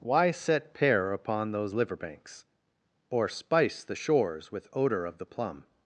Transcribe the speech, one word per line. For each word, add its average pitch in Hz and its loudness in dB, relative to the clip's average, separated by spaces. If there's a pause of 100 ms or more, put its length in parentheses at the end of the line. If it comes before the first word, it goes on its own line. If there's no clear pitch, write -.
Why 160 4
set - -2
pear 101 4
upon 107 -4
those 104 -2
liver 107 0
banks - -14 (640)
Or 113 0
spice - 0
the - -10
shores 90 0
with 95 -10
odor 117 0
of 85 -10
the 92 -10
plum? 78 -8 (200)